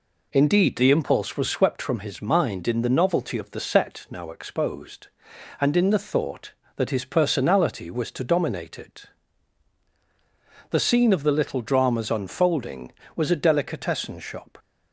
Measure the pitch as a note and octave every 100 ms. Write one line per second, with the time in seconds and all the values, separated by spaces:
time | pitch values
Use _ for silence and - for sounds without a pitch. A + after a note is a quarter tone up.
0 | _ _ _ C#3 D3 G#3 E3+ - C3 D3+
1 | C#3 B2 G2+ - C3 - F#3 - - A2+
2 | G2 - G#2 E3 C3+ F#2 F#2 A#2 A#2+ C3+
3 | F#3 D#3 - A2+ G2+ G#2 - - - -
4 | - F#2 E2 E2 - - C#3+ C#2+ C#2+ -
5 | - _ - - - - C#3+ D#3+ F#3+ G#3
6 | - B2 C#2+ - - _ _ - B2+ C3
7 | - E3+ D3 - C#3 G3 C#3+ - E2+ A2+
8 | A2+ - C3 E3+ D#3+ F#2+ E2+ - - -
9 | - _ _ _ _ _ _ _ _ _
10 | _ _ _ _ _ - - D#3 - A#3+
11 | A#3+ F3+ D3 C#3+ C3+ D3+ A2 C3+ C3 A2+
12 | A2 A2 F#2+ - F3+ D#3+ E2 C2 B1 _
13 | - - D3+ E3 E3 D3 C#3 D3+ - D#3
14 | - E2+ - - - - _ _ _